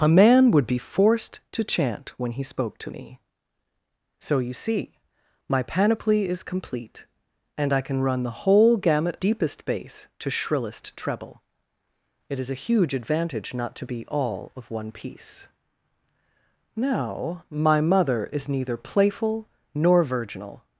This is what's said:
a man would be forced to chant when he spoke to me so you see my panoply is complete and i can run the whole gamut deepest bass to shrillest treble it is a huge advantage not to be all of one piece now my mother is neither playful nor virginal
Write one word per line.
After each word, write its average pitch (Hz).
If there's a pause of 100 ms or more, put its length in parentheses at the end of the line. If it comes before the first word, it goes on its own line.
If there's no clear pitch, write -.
a 151
man 233
would 151
be 123
forced - (100)
to -
chant -
when 123
he 120
spoke 127
to -
me - (960)
so 143
you 123
see - (500)
my 131
panoply 214
is 180
complete - (500)
and 143
i 139
can 135
run 131
the 120
whole 214
gamut 165
deepest -
bass - (120)
to 139
shrillest -
treble - (880)
it 131
is 127
a -
huge 202
advantage 139
not 123
to 127
be 120
all 113
of 123
one 110
piece - (1300)
now 170
my 151
mother 151
is 139
neither 131
playful 220 (260)
nor 175
virginal 113 (160)